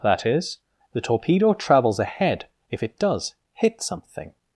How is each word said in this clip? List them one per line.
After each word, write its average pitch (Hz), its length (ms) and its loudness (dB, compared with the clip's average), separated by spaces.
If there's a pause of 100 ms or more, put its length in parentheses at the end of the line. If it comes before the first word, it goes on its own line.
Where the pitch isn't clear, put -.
That 95 220 2
is, 147 320 -2 (360)
the 120 80 -2
torpedo 185 520 2
travels 127 460 2
ahead 110 460 -2 (240)
if - 140 -8
it 113 160 -10
does 190 340 -4 (200)
hit 226 280 -2
something. - 520 -12 (220)